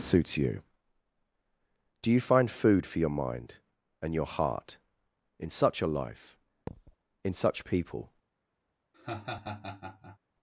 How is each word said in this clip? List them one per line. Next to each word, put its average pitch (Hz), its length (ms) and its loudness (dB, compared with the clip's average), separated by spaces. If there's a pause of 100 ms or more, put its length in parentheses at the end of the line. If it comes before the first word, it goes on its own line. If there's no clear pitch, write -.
Suits - 320 4
you? 60 280 -2 (1400)
Do - 80 0
you 120 100 6
find 127 300 4
food 98 380 4
for - 100 -6
your 73 360 0
mind 60 260 -12 (420)
and 80 140 -4
your 78 100 0
heart 67 540 -4 (580)
in 82 140 -8
such - 280 2
a 90 80 0
life, 67 520 -6 (840)
in 95 80 -2
such - 320 0
people - 480 -4 (2250)